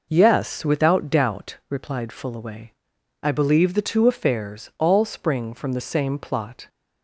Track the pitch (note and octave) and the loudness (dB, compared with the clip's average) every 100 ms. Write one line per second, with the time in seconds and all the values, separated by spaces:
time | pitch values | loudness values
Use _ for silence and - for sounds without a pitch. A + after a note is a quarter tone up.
0 | _ D#3+ G#3+ C#3+ - - D3+ C#3+ D#3+ F#3 | _ 4 6 4 -2 -6 -2 2 2 2
1 | C#3+ D3+ B2 F#2+ - - _ C#3 - C3 | 0 0 0 -4 -12 -18 _ -8 -6 -6
2 | A2+ - C3 A#2 A2 G#2+ A#2 _ _ _ | -6 -8 -10 -8 -10 -12 -16 _ _ _
3 | _ _ D3+ C#3 C#3+ D3+ F3 F#3 G3+ A3+ | _ _ -2 0 4 4 4 0 0 2
4 | A#3 A#3+ D3 A#2 G#2 G#2+ - _ D#3+ G3 | 2 2 -2 -2 -6 -12 -18 _ 4 4
5 | A3 - E3+ C3 A2+ - C3+ B2+ - D#3 | 2 -2 -2 -2 -4 -6 -4 -4 -2 -2
6 | C#3 C#3 - B2 G#2 - - _ _ _ | -2 -4 -4 -6 -6 -14 -20 _ _ _